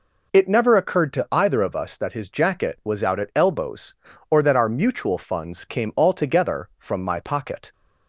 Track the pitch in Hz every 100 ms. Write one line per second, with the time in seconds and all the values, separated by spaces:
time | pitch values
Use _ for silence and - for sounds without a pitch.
0 | _ _ _ 190 190 208 240 214 - 185
1 | 151 135 - 139 196 127 95 80 76 -
2 | 95 113 98 - 170 180 87 - 107 104
3 | 101 95 101 - 190 151 73 55 - _
4 | - - _ 156 143 127 110 120 233 -
5 | - 90 - 87 82 85 - - 110 -
6 | 165 180 143 165 160 73 87 _ - 98
7 | 92 85 - 143 - - - _ _ _